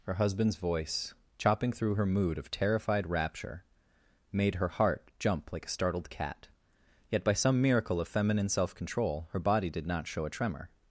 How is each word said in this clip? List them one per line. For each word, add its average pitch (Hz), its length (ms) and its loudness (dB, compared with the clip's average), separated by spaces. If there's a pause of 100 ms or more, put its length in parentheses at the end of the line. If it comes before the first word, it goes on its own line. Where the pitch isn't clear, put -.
Her 92 120 -4
husband's 104 400 2
voice, 82 580 -4 (240)
chopping 107 340 2
through 107 240 0
her 104 120 2
mood 92 320 2
of 69 100 -12
terrified 104 580 0
rapture, 82 560 -4 (680)
made 101 240 2
her 90 140 0
heart - 500 0
jump 90 340 -2
like 85 120 -8
a - 40 -12
startled 90 400 -2
cat, - 380 -8 (640)
yet 107 120 0
by 104 100 4
some 131 280 4
miracle 117 400 2
of 82 60 -2
feminine 104 420 2
self 92 240 0
control 82 580 -2
her 95 80 -2
body 101 300 2
did 78 160 -4
not 82 220 -2
show 80 180 -4
a 76 60 -4
tremor. 95 400 -6 (180)